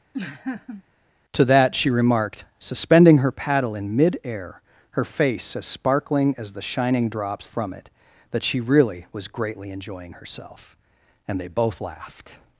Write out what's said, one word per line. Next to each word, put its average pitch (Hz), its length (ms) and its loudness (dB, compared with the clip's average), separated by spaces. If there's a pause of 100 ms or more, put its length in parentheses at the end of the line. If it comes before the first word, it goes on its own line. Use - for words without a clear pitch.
(1300)
To 143 120 4
that 131 300 4
she - 140 0
remarked, 120 540 0 (160)
suspending 165 580 8
her 131 140 0
paddle 131 440 -4
in 101 200 -6
mid 165 280 2
air, 95 380 -12 (300)
her 127 120 -2
face 127 520 -2
as 107 100 -8
sparkling 139 720 0
as 101 160 -12
the 98 80 -12
shining 123 480 -2
drops 104 380 -8
from 101 260 -6
it, 90 180 -18 (400)
that 113 120 -2
she - 180 -2
really 117 520 2
was 98 140 -8
greatly 101 440 -8
enjoying 95 420 -12
herself; - 640 -16 (500)
and 98 120 -4
they 85 100 -8
both 110 320 -2
laughed. - 580 -14 (200)